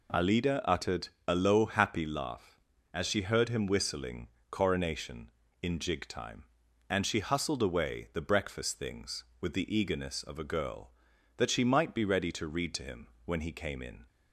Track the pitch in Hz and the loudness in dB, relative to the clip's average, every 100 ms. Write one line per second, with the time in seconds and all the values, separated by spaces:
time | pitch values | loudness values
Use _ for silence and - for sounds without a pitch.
0 | _ 87 90 113 139 139 - 90 - 90 | _ 2 4 4 4 0 0 0 0 -2
1 | - _ - 90 95 104 110 - 101 87 | -4 _ 0 2 6 4 4 2 0 0
2 | 78 76 62 60 - _ _ _ _ 82 | -4 -4 -6 -10 -16 _ _ _ _ -6
3 | 92 107 95 113 117 117 101 98 - 73 | -2 -2 2 2 2 0 2 2 2 -4
4 | 65 60 58 _ _ - 95 92 85 78 | -8 -10 -12 _ _ 0 2 4 2 -2
5 | - 58 57 _ _ _ 90 82 - 76 | -8 -12 -16 _ _ _ -2 -2 0 -2
6 | - 64 57 53 - _ _ _ _ 98 | -4 -10 -10 -12 -20 _ _ _ _ 0
7 | 98 113 - 139 - 143 101 85 73 58 | 2 0 2 0 0 2 4 4 2 -2
8 | 57 85 73 101 - - - - 65 - | -8 -10 2 2 2 -6 -6 -4 -8 -8
9 | 57 - - _ 90 95 - 107 92 76 | -10 -12 -12 _ -4 -2 0 0 0 -2
10 | 67 - - 71 76 82 67 53 - _ | -4 -8 -8 -10 -2 -2 -2 -8 -16 _
11 | _ _ _ - 123 - 123 135 165 - | _ _ _ 0 2 4 4 4 4 0
12 | 98 95 85 - 80 82 85 - 65 60 | 2 2 2 -4 -4 -2 -2 -4 -8 -12
13 | - _ - 85 80 73 78 67 62 50 | -16 _ -4 -2 -2 -6 -8 -6 -10 -12
14 | - _ _ | -20 _ _